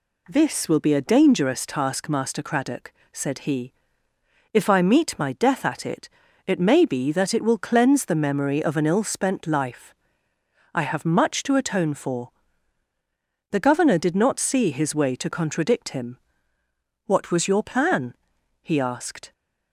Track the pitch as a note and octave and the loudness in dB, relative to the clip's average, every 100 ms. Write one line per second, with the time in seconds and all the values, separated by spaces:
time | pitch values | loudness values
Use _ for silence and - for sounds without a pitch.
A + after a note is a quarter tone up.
0 | _ _ - C4 D#4 - - D3+ D#3 C#3+ | _ _ -4 2 2 0 0 2 4 0
1 | C3+ A#3 D#4 A3+ C3+ B2+ - D#3 C3+ C3 | 2 6 6 6 2 -4 -6 -4 -4 -4
2 | - D3 C3 - - D3+ B2+ B2 - _ | -4 -4 -4 -8 -4 -6 -4 -10 -14 _
3 | _ - D3+ C3 - C3+ B2 _ _ _ | _ -8 -8 -6 -4 -4 -6 _ _ _
4 | _ _ _ _ _ A3 - F#3+ F3+ C4+ | _ _ _ _ _ 0 4 4 6 4
5 | - - C#3+ B2+ B3 C4 C#3 - B2+ - | 2 -4 -6 2 0 2 -4 -6 -10 -10
6 | - _ _ _ - F#3 F3+ D#4+ E4 B2+ | -14 _ _ _ -6 0 4 4 4 0
7 | C3+ D#3 F#3+ A3+ G#3+ A3+ - A#3 B3 C#4 | -2 -2 0 0 0 -2 0 2 4 2
8 | - D#3+ D3 C#3 C#3 C#3+ E3 D#3 D3+ F#3 | 2 0 0 0 0 0 -2 0 2 0
9 | G#3 - G3 F#3+ - D3+ B2+ - - _ | -2 -4 -4 -4 -2 -2 -2 -8 -20 _
10 | _ _ _ _ _ _ _ E3+ C#3 C#3+ | _ _ _ _ _ _ _ -6 -4 -4
11 | E3 F3 D4+ - - C4+ C4 G3 D#3 C#3+ | 0 0 0 -4 -2 -2 0 -2 -2 -4
12 | C#3 B2 A#2+ _ _ _ _ _ _ _ | -6 -8 -10 _ _ _ _ _ _ _
13 | _ _ _ _ _ G3+ C#4 D#4 E4 F3 | _ _ _ _ _ 0 2 4 4 4
14 | F3+ F3+ B3 - - C4+ G#3 C3 D#3 D3+ | 0 2 0 0 -2 0 0 -2 -2 0
15 | C#3 B2+ E3 - D#3 - D#3+ B3 - C#3 | -2 -2 -6 -4 -4 -4 -2 -2 -2 -10
16 | A#2+ B2+ _ _ _ _ _ _ _ _ | -10 -14 _ _ _ _ _ _ _ _
17 | - F#3+ - F3 - G3 - - D#4+ D#3+ | -2 -2 0 -2 0 -2 -2 -2 0 -2
18 | B2 - _ _ _ _ - D3+ B2+ B2 | -4 -12 _ _ _ _ -4 -2 -2 -6
19 | - - - _ _ _ _ | -12 -16 -20 _ _ _ _